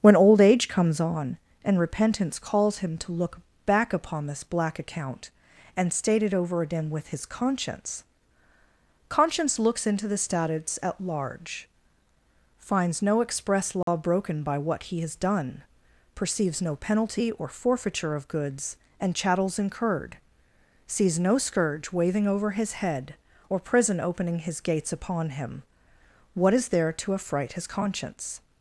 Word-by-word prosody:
"When 210 -2 +12
old 205 +2 +10
age 225 +4 +9
comes 170 -4 +2
on, 160 -3 -2 0.3
and 200 -2 +3
repentance 195 0 +1
calls 210 0 +2
him 175 -5 -4
to 175 - -8
look 175 0 -3 0.3
back 210 +1 +4
upon 160 -4 -4
this 145 -1 -7
black 165 -2 -2
account, 135 -7 -8 0.5
and 180 -2 +1
state 220 0 +3
it 210 -2 +1
over 175 -2 0
again 160 -1 -3
with 155 -1 -6
his 155 -6 -7
conscience, 255 +1 -3 1.1
CONSCIENCE 305 -3 +3
looks 230 +1 +2
into 215 0 0
the 205 0 -1
STATUTES 160 -5 -1
AT 180 0 -3
LARGE; 165 -3 -7 0.9
finds 180 -3 0
no 210 +3 +4
express 200 -4 0
law 175 -2 +1
broken 175 -1 -1
by 145 -1 -2
what 155 +3 -3
he 175 -3 -4
has 165 -1 -5
done; 185 - -2 0.5
perceives 185 -2 -1
no 160 -4 -2
penalty 220 - 0
or - - -8
forfeiture 205 -11 -1
of 145 -2 -8
goods 140 -3 -5 0.2
and 185 -3 -1
chattels 190 +1 +1
incurred; 210 +3 -2 0.7
sees 185 -5 +2
no 195 +8 +4
scourge 160 - -1
waving 185 +4 +2
over 200 +1 +1
his 215 +1 -2
head, 155 - -4 0.3
or 190 0 0
prison 210 0 +3
opening 170 0 -2
his 165 -1 -6
gates 155 -2 -2
upon 165 -1 -4
him: 135 -3 -9 0.7
What 190 +3 +5
is 250 0 +3
there 165 -3 +2
to 195 +4 -3
affright 140 -9 -4
his 175 -1 -6
conscience? 200 -1 -5
180 Hz, 150 wpm, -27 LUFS, 160-205 Hz, 1.1 s, When